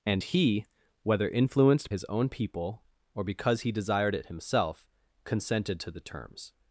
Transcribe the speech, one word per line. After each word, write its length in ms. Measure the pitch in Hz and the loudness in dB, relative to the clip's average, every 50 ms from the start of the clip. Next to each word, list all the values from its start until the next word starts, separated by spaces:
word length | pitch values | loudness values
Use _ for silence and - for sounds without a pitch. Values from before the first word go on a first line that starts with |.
| _ | _
And 180 | 104 101 95 | 0 0 0
he, 440 | - - - 180 180 123 101 104 107 _ _ _ _ _ _ _ _ | 0 0 2 2 4 4 2 0 -4 _ _ _ _ _ _ _ _
whether 240 | 107 107 98 104 | 2 2 4 2
influenced 640 | - - 117 131 131 - 135 135 139 139 147 - - | 0 2 2 2 2 4 6 8 8 6 4 2 -4
his 160 | 104 92 - | -6 -6 -4
own 220 | - 98 113 123 131 | -4 -2 -2 -2 -2
people 540 | - - 110 98 - 85 85 92 110 113 _ _ _ _ _ _ _ | -2 -4 -4 -4 -4 -6 -6 -6 -8 -10 _ _ _ _ _ _ _
or 100 | 104 98 | -6 -4
because 380 | 98 95 - - 127 120 113 | -4 -6 -2 0 0 0 2
he 100 | - 120 | 0 -2
desired 420 | 107 110 98 101 104 101 104 104 98 | -2 -2 -2 0 0 2 2 0 0
it 120 | - - | -2 -6
himself, 640 | - 85 82 - - - 120 92 80 80 _ _ _ _ _ _ _ _ _ _ | -8 -12 -12 -6 -2 0 0 0 0 -4 _ _ _ _ _ _ _ _ _ _
consented 560 | - 120 107 - - 117 110 104 - 95 82 | -4 -4 -4 -2 -2 -2 -2 -2 -2 -6 -6
to 100 | - 90 | -8 -12
the 100 | 80 82 | -12 -14
terms. 520 | - - - 73 58 - - - - - _ _ _ _ | -14 -12 -14 -14 -14 -14 -16 -20 -20 -20 _ _ _ _